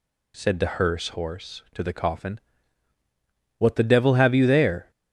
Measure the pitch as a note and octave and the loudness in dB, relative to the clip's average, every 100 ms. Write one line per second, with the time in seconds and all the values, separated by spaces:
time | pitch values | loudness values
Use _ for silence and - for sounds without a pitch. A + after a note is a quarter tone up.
0 | _ _ _ - - F2+ F2 - F2+ E2+ | _ _ _ -6 -4 -2 -4 -2 -2 -2
1 | - - E2 E2 - - _ - F2 - | -8 -8 -10 -10 -16 -20 _ -10 -8 -4
2 | E2 E2 G2 G#2+ _ _ _ _ _ _ | -4 -4 -10 -12 _ _ _ _ _ _
3 | _ _ _ _ _ _ A2+ - A2+ B2 | _ _ _ _ _ _ 0 2 2 4
4 | C3 B2+ C3 C3 B2+ C#3+ B2+ F3 - _ | 4 4 4 4 4 4 2 -2 -10 _
5 | _ | _